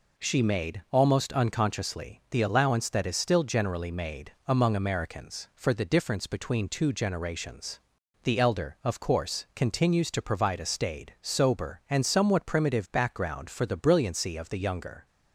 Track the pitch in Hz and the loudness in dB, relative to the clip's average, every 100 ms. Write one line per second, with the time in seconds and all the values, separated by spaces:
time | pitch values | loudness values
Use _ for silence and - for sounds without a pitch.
0 | _ _ - 143 113 98 80 95 - 131 | _ _ 0 2 2 2 -2 -8 0 4
1 | 139 139 - 135 117 - 107 - 98 - | 6 4 2 0 0 2 0 0 -6 -8
2 | 73 - _ 127 101 113 139 117 - 104 | -12 -16 _ 0 4 4 4 2 0 -2
3 | 90 - - 175 135 117 101 87 85 87 | -2 -4 2 2 4 0 0 -2 -4 -4
4 | 82 71 - _ - 131 117 101 98 92 | -6 -8 -14 _ 0 4 4 2 0 -2
5 | - - - - - _ - 110 95 165 | -4 -8 -12 -14 -14 _ -2 0 2 0
6 | - 98 - 104 - 120 98 - 156 110 | 0 -6 -4 -8 -2 -2 -2 0 -2 0
7 | 104 87 85 85 - 60 - - _ _ | -2 -2 -6 -6 -10 -10 -12 -12 _ _
8 | _ _ - 117 123 98 71 - 127 - | _ _ -2 2 2 2 -6 -6 -6 -4
9 | - 104 - - - - 120 - 170 170 | 0 0 0 -8 -10 -2 -2 2 2 2
10 | 160 - - 98 104 87 80 - 80 73 | 0 -4 -4 0 0 0 -6 -4 -4 -4
11 | - _ - - 135 120 73 - _ 139 | -14 _ -6 2 2 2 -4 -10 _ 0
12 | 127 190 202 190 - 160 151 120 98 139 | 2 4 4 2 2 0 2 0 0 -2
13 | 123 - 87 69 - - 107 92 139 175 | -2 -2 -4 -4 -12 -6 -4 2 4 4
14 | 104 82 95 80 82 98 95 90 - - | 2 -2 -4 -6 -6 -2 -2 -2 -8 -14
15 | _ _ _ | _ _ _